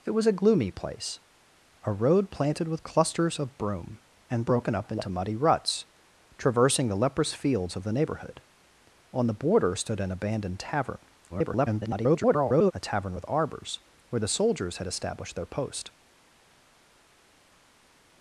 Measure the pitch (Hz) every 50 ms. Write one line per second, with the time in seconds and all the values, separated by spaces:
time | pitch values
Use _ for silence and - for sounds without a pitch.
0 | _ - 214 220 214 226 202 175 190 214 226 165 113 90 - - - 69 - -
1 | - - - - _ _ _ _ _ _ _ _ _ _ _ _ - 110 104 98
2 | 113 135 170 196 202 - - - 139 147 151 - 170 160 160 156 - - - 160
3 | 160 - - - 170 165 - - 147 120 - - 110 104 101 87 - - 107 -
4 | _ _ _ _ _ _ 127 117 113 - 127 120 - - 113 92 - - 113 107
5 | - 101 92 90 95 107 110 110 143 160 - - - - - - - _ _ _
6 | _ _ _ _ _ _ - - - 139 113 120 123 139 - - 135 113 98 95
7 | 117 139 - - 151 - - - - 143 127 101 90 87 - 95 92 107 107 135
8 | 160 - - - - - - - _ _ _ _ _ _ _ _ _ _ _ _
9 | _ _ - 131 120 113 107 104 131 156 214 226 - 90 90 - - - 113 95
10 | 98 92 92 92 104 104 110 110 101 92 90 92 - - - 147 131 - - -
11 | - _ _ _ _ _ 85 95 - - - 113 139 117 110 107 104 113 110 107
12 | 113 127 165 170 202 247 - 147 135 - 165 160 208 - - 98 - - - 104
13 | 92 95 90 - - - 127 151 160 131 - - - - - - _ _ _ _
14 | _ _ - 117 107 104 - - 196 233 208 - 98 87 - - 87 90 - -
15 | - 92 - - 92 - - 92 85 - - - 131 - - - - - _ _
16 | _ _ _ _ _ _ _ _ _ _ _ _ _ _ _ _ _ _ _ _
17 | _ _ _ _ _ _ _ _ _ _ _ _ _ _ _ _ _ _ _ _
18 | _ _ _ _